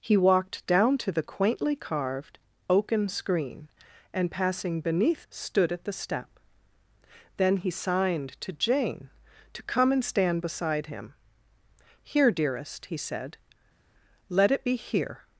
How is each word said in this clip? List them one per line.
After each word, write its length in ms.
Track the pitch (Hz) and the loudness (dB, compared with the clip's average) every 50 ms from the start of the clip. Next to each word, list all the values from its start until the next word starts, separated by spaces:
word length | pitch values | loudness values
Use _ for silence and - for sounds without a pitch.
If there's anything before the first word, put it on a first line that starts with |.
| - | 2
He 140 | - 214 | 4 4
walked 480 | 196 180 190 185 185 185 185 - - _ | 6 6 6 6 4 2 -2 -12 -14 _
down 320 | - 180 180 208 254 277 | 2 4 4 4 4 2
to 140 | 262 - 208 | 0 -2 -2
the 120 | 160 165 147 | -2 -2 -4
quaintly 520 | - - - 190 214 247 - 294 294 294 | -4 -2 0 0 0 2 0 -2 -2 -2
carved 640 | 285 - - 165 147 135 127 135 135 143 - - _ _ _ _ _ _ | -4 -4 -6 -4 -4 -2 -2 -4 -6 -8 -10 -20 _ _ _ _ _ _
oaken 400 | - 185 196 208 - 226 214 208 | 2 2 2 4 2 -2 0 0
screen 600 | 196 - - - - 180 170 147 123 - - 151 - _ _ - - - - _ _ | -2 -4 -6 -4 -2 -2 -2 -2 -4 -10 -14 -18 -20 _ _ -20 -20 -20 -20 _ _
and, 200 | - 185 180 175 | -4 -2 -2 -2
passing 500 | - 180 190 185 185 - - 175 165 165 | -2 -2 -2 -2 -2 -2 -4 -4 -4 -2
beneath 460 | 151 165 165 170 214 311 320 - - | -2 -2 0 2 2 2 0 -2 -8
stood 440 | _ - - - - _ 202 180 170 | _ -14 -14 -14 -2 _ 2 2 2
at 140 | 175 175 _ | 0 -6 _
the 60 | - | -10
step. 480 | - - - - 160 127 - _ _ _ _ _ _ _ _ _ _ _ _ _ _ _ _ _ - - - _ _ | -8 -8 -6 -6 -6 -6 -6 _ _ _ _ _ _ _ _ _ _ _ _ _ _ _ _ _ -20 -20 -20 _ _
Then 200 | - 190 185 196 | 2 2 4 4
he 140 | 185 185 180 | 2 0 -4
signed 680 | 170 - - 190 180 185 190 185 175 156 139 131 - _ | -4 -2 -2 0 0 2 2 2 0 -2 -4 -6 -10 _
to 100 | - - | -12 -12
Jane 580 | 160 - - 214 254 285 254 165 110 - 131 135 _ - - - - - - _ _ | -6 -4 0 0 2 2 0 -2 -4 -6 -12 -18 _ -20 -20 -20 -20 -20 -20 _ _
to 100 | - - | -16 -10
come 280 | - - 240 254 262 | -4 0 2 2 4
and 140 | 269 269 240 | 2 2 0
stand 360 | - - 208 190 180 170 170 | 0 0 2 2 2 2 0
beside 440 | 170 165 - - 180 160 151 151 147 | -2 -4 -6 -4 -2 -2 -2 -2 -4
him. 300 | - 131 104 107 120 - _ _ _ _ _ _ _ _ _ _ _ _ _ _ _ _ _ _ | -6 -10 -10 -12 -14 -18 _ _ _ _ _ _ _ _ _ _ _ _ _ _ _ _ _ _
"Here, 260 | - - 294 285 247 | -2 2 4 4 4
dearest," 560 | 175 - 156 139 127 120 147 - - - - | 4 2 -2 -2 -2 -4 -8 -10 -14 -16 -10
he 120 | - 175 | -8 -8
said; 400 | 147 - - 143 110 123 147 - _ _ _ _ _ _ _ _ _ _ _ _ _ _ _ _ _ _ _ | -8 -6 -6 -6 -6 -6 -10 -12 _ _ _ _ _ _ _ _ _ _ _ _ _ _ _ _ _ _ _
"let 220 | 180 185 196 202 | 2 4 4 4
it 120 | 180 - | 4 2
be 140 | _ 247 254 | _ -2 -2
here." 460 | 233 - - - 180 139 - - - - _ _ | -2 -4 -2 0 0 0 -2 -8 -14 -16 _ _